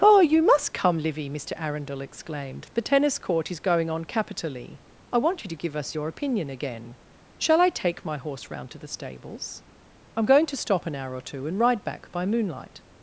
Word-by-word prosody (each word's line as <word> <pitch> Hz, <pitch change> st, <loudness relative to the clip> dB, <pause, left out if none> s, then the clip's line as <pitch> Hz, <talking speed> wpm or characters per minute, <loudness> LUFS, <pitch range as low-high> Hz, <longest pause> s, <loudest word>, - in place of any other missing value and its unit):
"Oh, 415 Hz, -1 st, +11 dB
you 320 Hz, -3 st, +7 dB
must 295 Hz, -3 st, +5 dB
come, 180 Hz, -3 st, +3 dB
Livy," 155 Hz, -2 st, -3 dB
Mister 145 Hz, 0 st, -6 dB
Arundel 150 Hz, -3 st, -5 dB
exclaimed. 140 Hz, 0 st, -9 dB
"The 235 Hz, -, +1 dB
tennis 280 Hz, +3 st, +3 dB
court 165 Hz, -1 st, -1 dB
is 175 Hz, -, -5 dB
going 170 Hz, -3 st, +2 dB
on 165 Hz, 0 st, -3 dB
capitally. 165 Hz, -, -5 dB, 0.3 s
I 240 Hz, -, +5 dB
want 335 Hz, +5 st, +1 dB
you -, -, -8 dB
to 165 Hz, -, -6 dB
give 165 Hz, -1 st, -5 dB
us 150 Hz, +1 st, -4 dB
your 155 Hz, -1 st, -3 dB
opinion 210 Hz, -, -2 dB
again. 120 Hz, -3 st, -8 dB, 0.4 s
Shall 320 Hz, +1 st, +5 dB
I 360 Hz, +1 st, +7 dB
take 175 Hz, -, -2 dB
my 155 Hz, -2 st, -3 dB
horse 140 Hz, -2 st, -8 dB
round -, -, -9 dB
to -, -, -13 dB
the -, -, -13 dB
stables? 65 Hz, -1 st, -9 dB, 0.5 s
I 225 Hz, -, 0 dB
am -, -, +3 dB
going 280 Hz, +6 st, +7 dB
to 280 Hz, -1 st, -4 dB
stop 195 Hz, -8 st, 0 dB
an 155 Hz, -, -3 dB
hour 130 Hz, -1 st, -6 dB
or 130 Hz, -, -7 dB
two, 135 Hz, +2 st, -8 dB
and 185 Hz, +6 st, -3 dB
ride 240 Hz, -2 st, +4 dB
back -, -, -8 dB
by 175 Hz, 0 st, -2 dB
moonlight." 205 Hz, -, -2 dB
165 Hz, 215 wpm, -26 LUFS, 145-235 Hz, 0.5 s, Oh